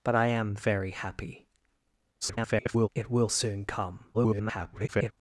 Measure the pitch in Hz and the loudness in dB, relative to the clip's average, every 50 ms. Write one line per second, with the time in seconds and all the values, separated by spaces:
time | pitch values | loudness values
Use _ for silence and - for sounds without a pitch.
0 | _ 123 120 117 117 120 117 113 110 104 101 101 - 113 104 98 95 95 92 - | _ 4 4 4 4 4 2 0 0 -2 -4 0 2 2 2 2 0 -4 -6 -6
1 | - 95 - - - 85 - - _ _ _ _ _ _ _ _ _ _ _ _ | -8 -8 -8 -8 -10 -10 -12 -16 _ _ _ _ _ _ _ _ _ _ _ _
2 | _ _ _ _ - - - 117 113 - 120 107 - - - 113 113 104 _ - | _ _ _ _ -8 -6 -4 -4 -2 0 0 0 0 2 2 2 2 2 _ -4
3 | 104 120 120 120 117 104 - - - 110 101 98 98 - - - 101 90 92 - | -4 0 2 2 2 2 0 -2 -2 -2 -2 -4 -6 -6 -4 -4 -4 -4 -6 -12
4 | - _ _ 110 120 110 107 104 104 107 - 98 87 - - 92 104 - - 107 | -18 _ _ 2 4 4 4 2 0 -2 -4 -4 -8 -8 -6 -6 -6 0 2 0
5 | 95 101 _ _ | 0 0 _ _